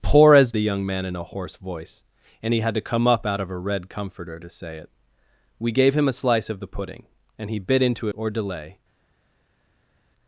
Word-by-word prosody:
"Poor 150 Hz, +1 st, +8 dB
as 135 Hz, -4 st, +7 dB
The 110 Hz, -, 0 dB
young 100 Hz, -2 st, -1 dB
man 95 Hz, -1 st, -3 dB
in 90 Hz, -1 st, -6 dB
a 85 Hz, -, -7 dB
hoarse 90 Hz, +1 st, -9 dB
voice, 90 Hz, -4 st, -11 dB, 0.4 s
and 115 Hz, +1 st, 0 dB
he 115 Hz, -, +2 dB
had 115 Hz, 0 st, -1 dB
to 110 Hz, -, -2 dB
come 120 Hz, +1 st, 0 dB
up 115 Hz, -4 st, +3 dB
out 100 Hz, -1 st, -1 dB
of 95 Hz, -1 st, -5 dB
a 90 Hz, -, -7 dB
red 95 Hz, 0 st, -5 dB
comforter 90 Hz, -5 st, -10 dB
to 85 Hz, 0 st, -15 dB
say 80 Hz, -2 st, -12 dB
it. 80 Hz, -, -16 dB, 0.7 s
We 115 Hz, +1 st, -2 dB
gave 135 Hz, +4 st, +4 dB
him 145 Hz, -2 st, +3 dB
a 130 Hz, -, +1 dB
slice 120 Hz, -4 st, 0 dB
of 105 Hz, -3 st, -6 dB
the 95 Hz, -, -10 dB
pudding, -, -, -11 dB, 0.3 s
and 110 Hz, -1 st, -9 dB
he 110 Hz, -1 st, -4 dB
bit 130 Hz, +8 st, +1 dB
into 120 Hz, -3 st, 0 dB
or 110 Hz, +1 st, -5 dB
delay. 95 Hz, -8 st, -7 dB
105 Hz, 215 wpm, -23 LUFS, 95-120 Hz, 0.7 s, Poor